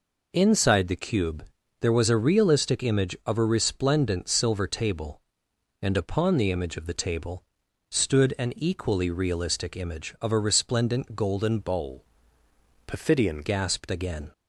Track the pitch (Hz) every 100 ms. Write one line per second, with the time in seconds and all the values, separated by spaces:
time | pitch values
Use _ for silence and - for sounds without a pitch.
0 | _ _ _ 170 202 214 - 101 92 90
1 | - 107 82 78 - _ _ _ 117 117
2 | 113 117 120 208 202 147 - 131 123 104
3 | 95 - - 110 110 113 - - 135 151
4 | 123 90 - - 117 104 95 - 113 82
5 | 76 - _ _ _ _ _ _ 98 95
6 | - - 180 165 98 90 87 - 82 85
7 | 95 82 87 90 _ _ _ _ _ -
8 | - 135 135 139 123 - 160 - - 98
9 | 90 87 92 85 87 - 87 90 87 80
10 | - - 113 110 104 - - 120 117 120
11 | - 107 101 98 107 113 90 90 69 65
12 | _ _ _ _ _ _ _ _ - -
13 | - 147 98 76 76 98 92 - - 90
14 | 90 80 73 _